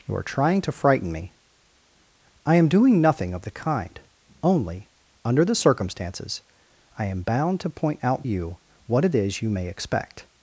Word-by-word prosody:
'You - - -4
are - - -4
trying 160 +8 +1
to 160 - -3
frighten 135 - +2
me.' 80 +2 -10 1.1
'I 160 +3 +5
am 170 -2 +6
doing 210 - +6
nothing 130 - +2
of 90 - -9
the - - -10
kind, - - -5 0.4
only, 105 - 0 0.3
under 125 +8 +3
the 235 - +1
circumstances, 95 - 0 0.6
I 110 - -3
am 95 -2 -5
bound 150 - -1
to 185 - -4
point 155 -1 -3
out 130 +3 -1
you 90 - -5 0.3
what 125 +9 +3
it 190 - +1
is 100 -1 0
you 110 - -2
may 90 -3 -3
expect. 90 - -6
125 Hz, 175 wpm, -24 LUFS, -, 1.1 s, am